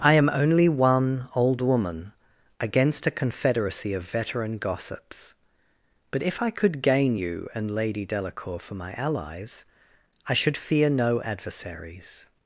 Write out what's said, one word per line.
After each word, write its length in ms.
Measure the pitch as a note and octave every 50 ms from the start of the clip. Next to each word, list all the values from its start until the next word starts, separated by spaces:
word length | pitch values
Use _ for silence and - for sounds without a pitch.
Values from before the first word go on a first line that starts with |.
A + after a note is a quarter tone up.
| -
I 100 | D3 D#3
am 180 | D3+ C#3+ D3 C#3
only 340 | C#3 C#3+ D#3 E3 E3+ E3+
one 600 | E3+ D#3 C3 B2+ C3 C3 C3 C3 C3 C3+ B2+ B2+ - -
old 260 | B2+ B2 C3 C3 A#2+
woman 520 | B2+ B2+ C3 A#2+ G2+ F2 E2 D#2+ F2 G2+ _ _ _ _ _ _ _ _ _ _
against 460 | - G#2+ - C3 C3 D3+ D3+ - -
a 60 | D#3
confederacy 840 | - - C#3 B2 - - - C3+ A#2 A#2 G#2 F#2+ - - - G#2 G2
of 80 | F#2
veteran 560 | F2+ - - A#2 A2 - - B2 A2+ A2 A2
gossips; 760 | G#2 - G2+ F2+ E2+ - - - - _ _ - - - - _ _ _ _ _ _ _ _ _ _ _ _ _ _ _ _
but 140 | - C3+ C#3+
if 180 | F3+ - -
I 80 | A#3+ A#3
could 320 | A3+ - - G3+ D#3+ C#3
gain 340 | - C#3+ C3 C#3 C#3 C3 A#2
you 360 | G2+ F2+ F2 E2+ F2 - - -
and 160 | A2+ G#2+ G#2
Lady 360 | G#2 A2 A2 A2 G2+ G#2 G2+
Delacour 560 | - G#2+ G2+ F#2+ F2+ - - - F#2+ F2+ E2+
for 140 | - - G#2
my 180 | F#2+ F2 F2+ -
allies, 720 | - B2+ D3+ D#3 A2 D#2 D2 D#2+ F2 G#2 A#2 - - - _ _ _ _ _ _ _ _ _ _ _ _ -
I 60 | C3
should 200 | - - D3+ D3
fear 360 | - - - D#3 D3 D3+ D3
no 320 | C#3+ C3 A#2 A#2+ A#2+ A#2 -
adversaries. 1040 | A2+ G#2 F#2+ - F2+ - - - F#2 E2+ E2 E2 E2 F2 F#2 - - - - - _ _ _ _